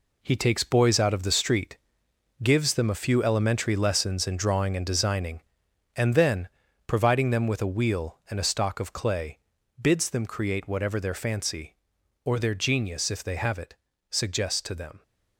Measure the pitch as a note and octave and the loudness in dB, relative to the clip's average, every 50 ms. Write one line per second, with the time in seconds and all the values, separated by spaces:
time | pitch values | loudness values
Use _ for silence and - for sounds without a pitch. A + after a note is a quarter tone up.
0 | _ _ _ _ _ - C3 - - A#2+ A2+ - - _ - A#2+ A#2+ A#2+ A2 A2+ | _ _ _ _ _ -2 -2 2 2 0 2 0 -2 _ 4 6 6 6 6 4
1 | A2 G#2 G#2 F#2+ F2+ G2 F#2 - - - B2+ G2+ F2 _ - _ _ _ _ _ | 2 2 2 0 0 0 0 0 2 2 0 0 0 _ -14 _ _ _ _ _
2 | _ _ _ _ _ _ _ _ A#2 A#2+ C#3 D3+ D3+ C#3+ - - A#2+ A2 G2+ - | _ _ _ _ _ _ _ _ 4 4 4 4 4 0 0 0 0 0 -2 -2
3 | - - B2 A#2+ G#2+ A#2 A2 G#2+ G#2+ A2 A#2 A2+ - A#2 G#2+ G2 G2+ G2+ G2 - | 0 2 2 4 4 4 2 2 2 2 0 0 0 -2 0 2 2 2 2 0
4 | - G2 F#2+ F#2 - F#2+ F#2+ F2+ G2+ G#2 G2 F#2+ G2 G2 F#2+ F#2 F2+ F#2 F#2 F2+ | -2 -2 -2 -2 -2 -4 -4 -2 0 0 2 2 0 0 -2 -2 -2 -2 -2 0
5 | G#2+ G#2 G2+ G2 F2+ E2 D#2+ E2 _ _ _ _ _ _ _ _ _ _ _ - | 0 0 0 0 -2 -6 -8 -10 _ _ _ _ _ _ _ _ _ _ _ 0
6 | A#2+ A#2+ A#2+ D3+ E3+ D3 A2 F#2 F2 - _ _ _ _ _ _ _ - - A2 | 0 2 4 4 4 4 2 -2 -4 -8 _ _ _ _ _ _ _ -2 0 4
7 | A2+ A#2+ B2 C3 C3+ B2 A#2 A2+ A#2 A2+ G#2 - A2 F#2+ F#2 A2 A#2+ A#2 G2+ F2 | 4 4 4 4 2 2 2 2 2 0 0 0 -2 -2 0 0 0 2 0 0
8 | D#2+ D#2+ - _ _ - G#2 G2+ G2 - - - G#2 G2 - - G2 - _ - | -2 -6 -10 _ _ -8 -6 -2 -2 -2 0 0 -2 -2 -2 -6 -8 -8 _ -4
9 | - A#2 G2 E2+ D#2+ D2+ - _ _ _ _ _ _ _ _ - A#2 C#3+ E3+ E3 | -2 -2 -2 -2 -4 -8 -10 _ _ _ _ _ _ _ _ -2 2 2 2 2
10 | - - - A#2+ A2 - - - A2 G2+ G2 G2 - - G2 F#2+ G2+ G#2 G#2 G#2+ | 0 -4 -2 -4 -4 -4 -4 -4 -2 -2 -2 -4 -4 -4 -4 -2 -2 -2 -2 -2
11 | G2 F#2+ F2+ - - A#2 A2 G#2 - - - D#2+ D#2 - _ _ _ _ _ _ | -4 -4 -6 -4 -4 -4 -4 -4 -4 -6 -6 -6 -12 -14 _ _ _ _ _ _
12 | _ _ _ _ _ B2+ B2 A#2 A2+ A2+ G#2+ F#2+ - C3 C3+ C3 A2+ F#2 E2+ E2 | _ _ _ _ _ -2 -2 0 0 -2 -2 0 0 0 0 0 0 -4 -4 -4
13 | - - - - - F#2+ F2+ E2+ - G2 F2+ F2+ E2 _ - _ _ _ _ _ | -4 -4 -4 -6 -6 -6 -6 -2 -2 -2 -2 -4 -8 _ -18 _ _ _ _ _
14 | _ _ - - - G2 F2 - G2+ F2 - - _ - G2 E2+ E2 D2+ - - | _ _ -4 -4 -4 -2 -2 -2 -2 -2 -4 -6 _ -6 -10 -10 -10 -14 -14 -20
15 | _ _ _ _ _ _ _ | _ _ _ _ _ _ _